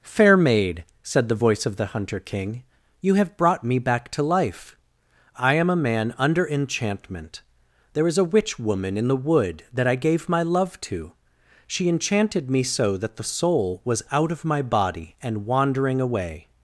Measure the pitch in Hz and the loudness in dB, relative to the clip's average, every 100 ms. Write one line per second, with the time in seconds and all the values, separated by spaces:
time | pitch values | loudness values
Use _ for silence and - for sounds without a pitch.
0 | - - 208 196 156 107 95 85 - _ | -6 4 8 8 6 4 2 -4 -14 _
1 | - 143 117 110 117 104 120 98 101 110 | 0 0 2 2 4 4 -2 -4 -4 -4
2 | 98 98 - 101 95 120 - _ _ _ | -6 -8 -6 -6 -6 -8 -14 _ _ _
3 | 185 196 196 - 175 175 117 127 123 120 | 0 2 0 2 0 2 0 0 0 -2
4 | - - 147 185 131 - - _ _ _ | -2 -4 0 0 0 -4 -20 _ _ _
5 | _ _ _ - 127 151 175 180 131 113 | _ _ _ -2 2 2 2 2 2 0
6 | 110 - 139 165 170 143 139 - 110 101 | -2 0 0 2 0 -2 -4 -4 -4 -6
7 | - 90 78 - _ _ _ _ _ 143 | -8 -12 -12 -20 _ _ _ _ _ 0
8 | 170 165 175 214 208 - 110 98 95 101 | 0 2 4 2 0 -4 -2 0 -2 -2
9 | 123 135 139 160 95 80 - 123 127 127 | 0 0 2 2 2 -4 -8 -2 0 0
10 | 156 165 - 170 165 175 185 - - 90 | 0 0 0 -2 0 0 -2 -6 -10 -8
11 | 80 _ _ _ _ _ _ - 175 165 | -10 _ _ _ _ _ _ -2 0 0
12 | - 202 214 185 127 131 127 - 110 95 | 0 0 2 -2 0 0 0 0 0 0
13 | 110 - - - 170 156 95 92 123 113 | -6 -8 -8 -2 0 0 0 -4 -4 -4
14 | - 143 160 170 160 147 127 113 95 82 | -2 -2 -2 -2 -2 -2 0 0 0 -4
15 | 82 _ 123 110 104 131 139 131 135 131 | -14 _ -6 -6 -2 0 0 0 -2 0
16 | 127 113 85 80 _ _ | -2 -2 -4 -10 _ _